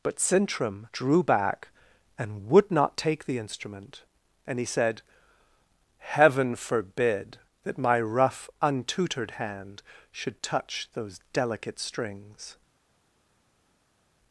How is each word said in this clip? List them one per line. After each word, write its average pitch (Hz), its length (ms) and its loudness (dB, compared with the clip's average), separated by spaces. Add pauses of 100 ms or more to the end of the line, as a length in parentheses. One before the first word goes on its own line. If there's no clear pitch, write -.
But - 160 -4
Sintram 120 720 0
drew 147 320 4
back, 104 460 2 (480)
and 104 300 -6
would 185 240 8
not 151 260 2
take 156 280 -2
the 135 120 -4
instrument; 101 640 -12 (460)
and 127 100 -4
he 123 80 -2
said, 113 380 0 (960)
"Heaven 135 560 4
forbid 107 840 -2 (280)
that - 120 -6
my 120 240 2
rough 117 480 0 (140)
untutored 135 720 -2
hand 98 460 -10 (280)
should - 300 -8
touch - 520 -4
those 104 260 -8 (140)
delicate 117 460 -4
strings! 101 800 -10 (1700)